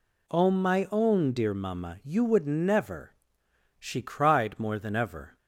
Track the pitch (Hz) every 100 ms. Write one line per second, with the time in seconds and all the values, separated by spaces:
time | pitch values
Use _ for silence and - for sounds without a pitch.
0 | _ _ _ 165 185 190 185 185 190 214
1 | 226 202 143 123 107 98 95 87 87 90
2 | 135 190 240 220 143 151 180 208 - 160
3 | - _ _ _ _ _ _ _ - 131
4 | - - 147 147 107 - 110 107 107 107
5 | 113 85 69 _